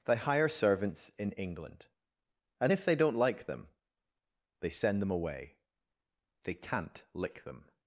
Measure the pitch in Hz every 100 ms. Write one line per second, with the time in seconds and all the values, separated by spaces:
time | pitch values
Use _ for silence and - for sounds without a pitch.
0 | - 117 143 143 156 - 107 95 101 -
1 | - - 101 98 95 82 76 73 - _
2 | _ _ _ _ _ _ 127 190 - 156
3 | 156 117 123 107 - 64 - _ _ _
4 | _ _ _ _ _ _ 85 - 110 101
5 | 98 90 82 69 67 _ _ _ _ _
6 | _ _ _ _ - - - 117 80 -
7 | - 90 90 - - 64 - _